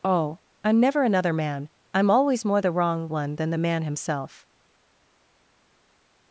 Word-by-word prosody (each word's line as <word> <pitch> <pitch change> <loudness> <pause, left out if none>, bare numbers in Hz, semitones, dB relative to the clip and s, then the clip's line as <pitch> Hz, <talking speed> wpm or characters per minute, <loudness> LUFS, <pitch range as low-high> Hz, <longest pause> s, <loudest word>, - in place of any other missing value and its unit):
"Oh, 170 -4 0 0.2
I'm 215 +2 +4
never 275 +4 +4
another 185 -7 +2
man 150 -2 -4 0.2
I'm 195 +1 +3
always 255 +1 +4
more 205 -1 +2
the 190 -3 +1
wrong 165 -2 -1
one 150 -1 -4
than 160 +1 -3
the 165 - -2
man 165 0 0
himself. 145 -2 -6
170 Hz, 145 wpm, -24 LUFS, 155-205 Hz, 0.2 s, I'm